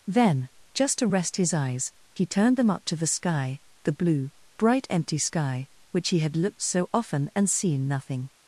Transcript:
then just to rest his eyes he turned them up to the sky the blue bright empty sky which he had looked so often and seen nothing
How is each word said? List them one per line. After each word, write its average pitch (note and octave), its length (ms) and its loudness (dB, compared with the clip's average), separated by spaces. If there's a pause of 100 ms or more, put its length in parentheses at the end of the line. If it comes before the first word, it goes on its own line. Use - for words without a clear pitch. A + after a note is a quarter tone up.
then F3+ 420 2 (240)
just - 260 0
to B3 80 2
rest F#3+ 320 0
his F3 160 0
eyes C3 380 -2 (240)
he F#3+ 100 2
turned A#3+ 320 4
them B3 120 4
up - 160 -2
to - 100 -2
the D#3 120 -2
sky C#3 520 -2 (240)
the D3+ 100 0
blue D3 360 0 (280)
bright A#3+ 320 2
empty D#3+ 280 -2
sky C#3 500 -2 (240)
which F3+ 180 -2
he F3+ 100 2
had D#3 160 0
looked F3 260 -2
so - 320 -2
often D3+ 420 -2
and G3+ 140 0
seen C#3 380 0
nothing C3+ 420 -6 (180)